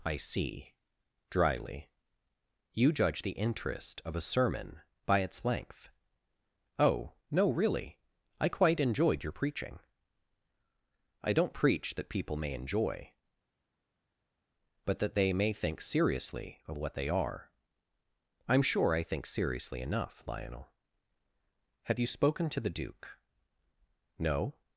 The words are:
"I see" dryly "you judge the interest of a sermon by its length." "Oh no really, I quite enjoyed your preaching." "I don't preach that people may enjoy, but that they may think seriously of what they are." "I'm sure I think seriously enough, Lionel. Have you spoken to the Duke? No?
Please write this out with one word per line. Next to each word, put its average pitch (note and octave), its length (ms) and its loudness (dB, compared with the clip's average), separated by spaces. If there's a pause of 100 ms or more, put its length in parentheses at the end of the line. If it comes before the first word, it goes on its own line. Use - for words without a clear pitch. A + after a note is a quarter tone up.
"I D#2 140 -2
see" C2+ 560 0 (560)
dryly C#2+ 600 0 (800)
"you B2+ 180 4
judge G#2 300 0
the G2 160 -4
interest - 680 -4
of D#2+ 120 -6
a E2+ 120 0
sermon G2 540 0 (240)
by G2 140 4
its - 260 -4
length." - 440 -6 (920)
"Oh A#2+ 340 2 (160)
no E3+ 220 2
really, C3 480 -2 (400)
I C3 100 0
quite E3 300 4
enjoyed B2+ 440 2
your D#2 80 -4
preaching." - 480 -6 (1400)
"I - 120 0
don't D#3+ 200 2
preach A2 400 2
that - 160 -6
people D#2 260 -4
may D2+ 200 -4
enjoy, C2+ 580 -4 (1700)
but G2 140 0
that G#2 160 -2
they F#2+ 180 4
may G#2 200 2
think D#2+ 280 -2
seriously D#2 840 0
of D#2 100 -6
what D2 200 -4
they C#2 120 -2
are." D2+ 420 -2 (1000)
"I'm C3+ 120 6
sure A2+ 320 2
I E2 80 2
think D2 240 -4
seriously B1+ 540 0
enough, D#2+ 480 -4
Lionel. A1+ 400 -10 (1160)
Have A2+ 160 -2
you A#2+ 80 0
spoken D3+ 420 0
to - 100 -2
the G#2+ 160 -4
Duke? - 440 -8 (960)
No? D#2+ 380 0 (220)